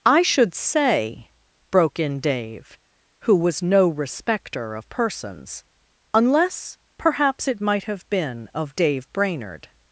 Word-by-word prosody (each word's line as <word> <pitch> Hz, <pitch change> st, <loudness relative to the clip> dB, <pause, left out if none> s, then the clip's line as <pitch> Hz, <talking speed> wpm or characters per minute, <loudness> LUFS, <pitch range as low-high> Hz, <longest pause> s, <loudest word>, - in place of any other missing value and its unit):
'I 310 Hz, +7 st, +7 dB
should 240 Hz, -, +4 dB
say!' 210 Hz, -, 0 dB, 0.4 s
broke 170 Hz, -5 st, +3 dB
in 145 Hz, -3 st, -2 dB
Dave, 120 Hz, -7 st, -5 dB, 0.4 s
who 215 Hz, -, +5 dB
was 175 Hz, 0 st, +1 dB
no 185 Hz, +1 st, +5 dB
respecter 150 Hz, -, -4 dB
of 110 Hz, 0 st, -11 dB
persons, 230 Hz, -3 st, -5 dB, 0.5 s
unless 285 Hz, +11 st, +2 dB, 0.2 s
perhaps 290 Hz, -4 st, +1 dB
it 255 Hz, -6 st, -2 dB
might 205 Hz, -1 st, 0 dB
have 210 Hz, -4 st, -7 dB
been 130 Hz, -, -3 dB
of 150 Hz, -1 st, -6 dB
Dave 145 Hz, -7 st, 0 dB
Brainerd. 155 Hz, -, -4 dB
180 Hz, 125 wpm, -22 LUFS, 135-225 Hz, 0.5 s, I